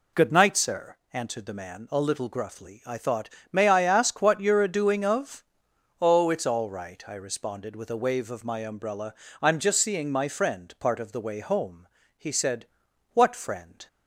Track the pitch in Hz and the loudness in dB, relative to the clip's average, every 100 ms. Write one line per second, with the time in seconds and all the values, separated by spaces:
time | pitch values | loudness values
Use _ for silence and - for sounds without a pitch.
0 | _ - 151 160 202 - - 196 - - | _ 2 4 6 6 4 -2 -4 -8 -20
1 | _ 131 117 - 104 101 92 92 117 143 | _ -8 -8 -10 -10 -10 -12 -14 -4 0
2 | 147 143 120 131 101 - 92 104 - 120 | 0 0 -2 -6 -8 -10 -20 -16 -10 -4
3 | - 113 - - _ 185 202 185 180 202 | -2 -2 -4 -18 _ 2 4 6 6 4
4 | 240 - 202 208 202 208 202 202 202 208 | 2 2 2 4 2 4 2 2 2 2
5 | 202 233 277 - _ _ _ _ _ _ | 0 -2 -4 -18 _ _ _ _ _ _
6 | 170 170 170 160 135 117 107 95 87 95 | 4 6 4 0 0 -2 -4 -8 -12 -14
7 | - 104 95 - 110 101 107 107 113 117 | -14 -14 -10 -8 -8 -8 -12 -12 -8 -4
8 | 127 131 113 117 117 113 110 107 110 101 | -2 -2 -4 -10 -6 -6 -8 -8 -8 -6
9 | 107 - - - 151 160 202 202 220 190 | -10 -12 -20 0 0 2 0 0 0 -2
10 | 147 135 139 - 196 95 90 - 127 113 | -2 -2 -4 -2 -2 -2 -12 -2 -2 -2
11 | 110 123 107 104 - 202 107 85 90 _ | -6 -8 -6 -8 -2 -2 -2 -12 _ _
12 | _ _ 156 - 139 120 - _ _ _ | _ _ -6 -2 -2 -4 -10 _ _ _
13 | _ - 240 - - 95 85 _ - _ | _ 4 4 4 -8 -8 -10 _ -20 _